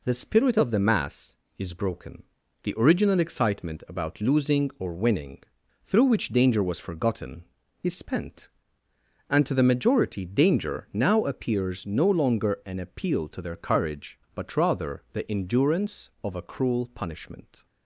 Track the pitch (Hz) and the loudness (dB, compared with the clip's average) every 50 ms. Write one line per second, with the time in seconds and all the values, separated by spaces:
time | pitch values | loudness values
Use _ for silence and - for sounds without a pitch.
0 | _ 127 123 - - _ - 220 269 269 - - 151 120 113 101 98 107 110 87 | _ -2 -4 -4 -4 _ 2 4 4 4 2 2 2 2 2 2 4 4 4 2
1 | 71 76 - - - - - _ _ _ _ - 98 87 87 - 101 95 85 - | 0 -2 -6 -10 -14 -14 -16 _ _ _ _ -8 -6 -6 -4 -2 -4 -4 -4 -4
2 | - - 69 - - _ _ _ _ _ _ _ - 107 - 110 113 143 180 180 | -12 -16 -16 -16 -20 _ _ _ _ _ _ _ -6 -4 0 4 6 6 6 6
3 | 208 202 196 180 165 - - - 123 107 98 - - 82 80 80 - - 90 92 | 4 2 2 2 0 -2 0 0 0 0 0 -2 -4 -8 -8 -8 -12 -10 -6 -4
4 | 82 80 - - 107 120 143 151 139 143 147 143 143 139 - _ 95 90 85 85 | -4 -6 -4 -2 0 2 2 2 2 2 0 0 0 -2 -4 _ -8 -6 -4 0
5 | 104 120 107 85 73 67 67 - - _ _ _ _ _ _ _ _ _ - 208 | 2 2 2 0 -4 -10 -14 -18 -20 _ _ _ _ _ _ _ _ _ 4 4
6 | 269 262 233 196 - - 110 123 127 131 113 107 98 90 85 - - - 82 80 | 4 4 2 0 0 0 2 4 4 4 4 4 0 0 -2 -4 -6 -10 -6 -2
7 | 104 117 110 - 78 65 78 82 85 _ _ _ _ _ _ _ - 180 - - | -2 -2 -2 -2 -10 -10 -10 -14 -16 _ _ _ _ _ _ _ -4 -4 -4 -4
8 | - - 269 185 71 - _ - - _ _ _ _ _ _ _ _ _ _ _ | -6 -6 -6 -6 -6 -8 _ -16 -20 _ _ _ _ _ _ _ _ _ _ _
9 | _ _ _ _ _ _ 139 147 143 - 139 131 127 127 127 127 - 226 277 247 | _ _ _ _ _ _ 2 2 2 4 2 4 4 4 4 4 4 4 4 4
10 | 123 - - 101 92 90 98 117 156 196 170 110 - 76 69 - - _ - 101 | 2 0 -2 -8 -8 -2 2 2 4 4 4 2 0 -2 -6 -6 -8 _ -2 0
11 | 127 170 214 220 113 135 131 _ - - 110 98 95 92 90 - - 101 101 120 | 2 2 2 2 0 -2 -6 _ -4 -2 0 0 0 -2 -4 -6 -6 -4 0 2
12 | 170 202 196 170 147 127 120 104 107 104 98 - _ 98 92 92 90 - _ - | 2 2 2 2 2 2 2 2 0 -2 -2 -2 _ -8 -8 -8 -8 -8 _ -6
13 | - 185 151 92 78 73 - - 85 85 85 - - - 113 143 92 78 76 73 | -2 -2 0 0 -2 -4 -8 -8 -8 -8 -10 -10 -2 0 0 0 0 -2 -4 -8
14 | - - - _ _ _ _ - 92 - - 143 165 180 135 90 85 73 71 - | -12 -18 -20 _ _ _ _ -10 -10 -4 0 0 2 2 0 -2 -4 -6 -6 -8
15 | _ _ - 107 - - 107 101 95 90 113 123 135 143 160 185 208 202 - - | _ _ -8 -8 -4 -2 -4 -4 -2 0 2 2 2 2 2 0 -2 -4 -6 -10
16 | - - _ _ - 101 92 90 - - - - 131 127 123 120 123 120 _ - | -10 -14 _ _ -8 -6 -6 -6 -10 -10 -6 -2 -2 0 0 -2 -4 -6 _ -8
17 | 104 87 76 - - - - - - _ - - - _ _ _ _ | -8 -8 -8 -10 -12 -14 -14 -16 -16 _ -20 -20 -20 _ _ _ _